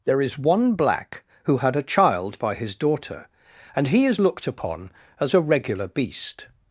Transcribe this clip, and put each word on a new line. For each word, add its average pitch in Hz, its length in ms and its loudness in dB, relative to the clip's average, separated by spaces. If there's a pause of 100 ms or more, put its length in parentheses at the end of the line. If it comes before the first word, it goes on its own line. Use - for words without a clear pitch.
There 135 160 2
is 135 160 -2
one 196 360 2
black 151 500 -2 (200)
who 143 140 2
had 131 180 0
a 143 80 -2
child 107 560 2
by 104 160 -2
his 107 200 -8
daughter, 147 520 -4 (480)
and 139 140 0
he 240 160 4
is 240 160 2
looked 185 280 0
upon 92 440 -8 (280)
as 143 140 0
a 185 80 6
regular 127 460 0
beast. - 600 -8 (240)